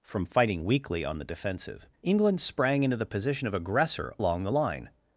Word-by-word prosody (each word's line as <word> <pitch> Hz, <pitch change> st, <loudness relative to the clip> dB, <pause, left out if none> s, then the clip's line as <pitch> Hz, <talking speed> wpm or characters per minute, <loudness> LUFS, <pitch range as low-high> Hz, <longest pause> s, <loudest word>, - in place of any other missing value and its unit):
From 100 Hz, -5 st, -4 dB
fighting 105 Hz, -7 st, +2 dB
weakly 95 Hz, -, 0 dB
on 80 Hz, +2 st, -5 dB
the 70 Hz, -, -9 dB
defensive, 95 Hz, +6 st, -7 dB
England 200 Hz, -1 st, +3 dB
sprang 140 Hz, +1 st, +2 dB
into 130 Hz, -3 st, +2 dB
the 110 Hz, -, -2 dB
position 135 Hz, +6 st, -2 dB
of 105 Hz, -, -4 dB
aggressor 95 Hz, 0 st, 0 dB
along 85 Hz, +1 st, 0 dB
the 95 Hz, -, -3 dB
line. 150 Hz, +2 st, 0 dB
110 Hz, 185 wpm, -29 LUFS, 90-140 Hz, -, England